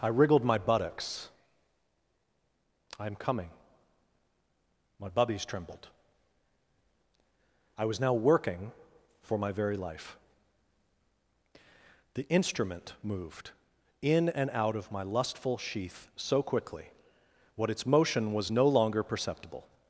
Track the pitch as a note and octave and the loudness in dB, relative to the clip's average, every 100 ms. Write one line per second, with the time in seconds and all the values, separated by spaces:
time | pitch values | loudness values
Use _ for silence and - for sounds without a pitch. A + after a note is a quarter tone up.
0 | A2+ A#2 D3+ D3 B2 A2 - A2+ E2+ - | 2 6 8 8 6 2 4 2 2 -6
1 | - - - _ _ _ _ _ _ _ | -10 -10 -14 _ _ _ _ _ _ _
2 | _ _ _ _ _ _ _ _ _ - | _ _ _ _ _ _ _ _ _ -10
3 | G#2 G2+ - A#2+ E2+ - - _ _ _ | -10 -4 -4 -4 -6 -16 -20 _ _ _
4 | _ _ _ _ _ _ _ _ _ _ | _ _ _ _ _ _ _ _ _ _
5 | G2 F#2+ A#2+ G2+ - G2 E2 - - _ | -4 0 0 0 -6 -10 -10 -16 -20 _
6 | _ _ _ _ _ _ _ _ _ _ | _ _ _ _ _ _ _ _ _ _
7 | _ _ _ _ _ _ _ - A2 A2 | _ _ _ _ _ _ _ -4 -4 0
8 | C3 A#2+ A#2+ D#3+ - F2 G#2 - - - | 0 2 4 4 2 -6 -12 -16 -20 -20
9 | _ _ - G#2+ G2+ G2 G#2 G2+ F2+ D#2+ | _ _ -4 -2 -2 -2 -2 -2 -6 -10
10 | - - _ _ _ _ _ _ _ _ | -16 -20 _ _ _ _ _ _ _ _
11 | _ _ _ _ _ - - - - - | _ _ _ _ _ -20 -20 -20 -20 -20
12 | _ - - F3 E3+ - G2 F2 - - | _ -10 2 2 2 -2 -4 -4 -12 -12
13 | G#2 G2 E2 - - _ _ _ _ _ | -6 -6 -8 -14 -20 _ _ _ _ _
14 | C#3+ E3 E3+ C#3+ C3+ A#2+ A2 G#2+ F#2 G2+ | 2 2 2 0 -2 0 0 -2 -6 -8
15 | F#2+ A2+ B2+ - C3 B2 - G#2+ F2+ - | -2 -2 -2 -4 -4 -4 -6 -6 -8 -12
16 | - - - C#3 - A#2+ - D#2 - - | -20 -14 -2 -2 0 -4 -4 -14 -16 -20
17 | _ _ _ _ _ - A2 A2 B2+ C#3+ | _ _ _ _ _ -4 -2 -2 2 4
18 | D#3+ - A2 G#2 G#2 A2+ C#3 C3 A2 G#2+ | 4 0 0 -2 0 2 4 4 4 0
19 | - A2 - F#2 E2+ - - _ | -2 -4 -6 -8 -12 -16 -16 _